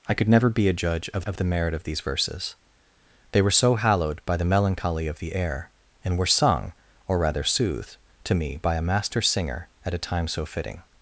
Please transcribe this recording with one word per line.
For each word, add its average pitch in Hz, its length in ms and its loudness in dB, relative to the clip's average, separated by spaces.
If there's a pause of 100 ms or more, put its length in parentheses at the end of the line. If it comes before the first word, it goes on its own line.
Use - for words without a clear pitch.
I 107 60 0
could 107 160 2
never 117 200 6
be 110 180 2
a 92 60 4
judge 85 400 -2
of 95 120 -4
of 92 120 -6
the 92 80 -2
merit 85 280 0
of 78 120 -6
these 78 160 -6
verses; - 540 -6 (760)
they 104 100 4
were 98 100 4
so 123 260 4
hallowed 92 500 0
by 87 100 0
the 85 80 0
melancholy 90 640 2
of 76 140 -6
the 82 120 -6
air, 82 380 -4 (340)
and 90 140 0
were 92 80 2
sung 87 480 0 (320)
(or 95 100 2
rather 76 260 0
"soothed") 78 540 -2 (280)
to 104 100 2
me 80 240 -2
by 82 160 0
a 82 100 -2
master 98 380 -2
singer 82 460 -4 (180)
at 87 80 -2
a 85 40 -4
time 85 280 -2
so 78 180 -4
fitting. 78 380 -8 (180)